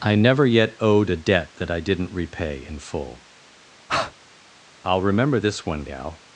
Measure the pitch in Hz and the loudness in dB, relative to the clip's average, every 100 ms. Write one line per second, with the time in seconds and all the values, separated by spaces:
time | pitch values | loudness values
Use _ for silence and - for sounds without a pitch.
0 | 107 104 113 131 135 113 110 - 110 104 | 2 4 4 4 4 4 2 0 4 4
1 | 101 85 82 92 76 - 85 85 82 90 | 2 -2 2 0 0 -8 -6 -4 -2 -4
2 | 90 90 82 - 82 69 73 76 - 80 | -4 -6 -8 -6 -8 -8 -12 -14 -10 -10
3 | 65 60 - - - - - - - - | -10 -14 -20 -20 -20 -20 -20 -20 -6 -4
4 | - - - - - - - - 95 92 | -4 -12 -20 -20 -20 -20 -20 -10 -2 0
5 | 98 101 143 123 104 101 - 78 69 67 | 2 2 2 0 0 -4 -6 -6 -8 -10
6 | 71 85 - | -12 -14 -20